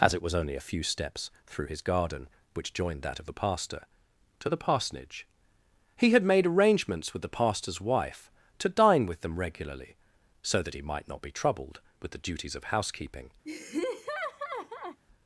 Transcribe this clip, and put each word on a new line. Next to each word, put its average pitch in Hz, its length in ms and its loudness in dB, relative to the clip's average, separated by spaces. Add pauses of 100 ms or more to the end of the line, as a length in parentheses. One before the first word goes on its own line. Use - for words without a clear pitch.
As - 140 6
it 85 80 -2
was 85 100 0
only 78 220 0
a - 140 -10
few 85 120 -2
steps - 480 -4 (160)
through - 220 -6
his 78 160 -8
garden 80 480 0 (240)
(which - 180 -6
joined 85 300 -2
that 69 180 -6
of 80 80 -12
the 85 80 -10
pastor) - 540 -4 (500)
to - 100 -6
the 170 80 0
parsonage, - 720 -4 (720)
he 233 160 6
had 233 100 8
made 190 240 6
arrangements 180 680 4
with - 100 -6
the - 40 -8
pastor's - 520 0
wife 104 500 -2 (300)
to - 80 0
dine 185 380 8
with 85 160 -6
them 85 180 -4
regularly, 73 560 -8 (480)
so 98 180 2
that 76 140 -6
he 71 60 -8
might 73 260 -6
not 71 120 -10
be 71 120 -10
troubled 69 480 -2 (200)
with - 120 -10
the - 80 -12
duties 78 340 -6
of - 120 -12
housekeeping. - 680 -4 (1900)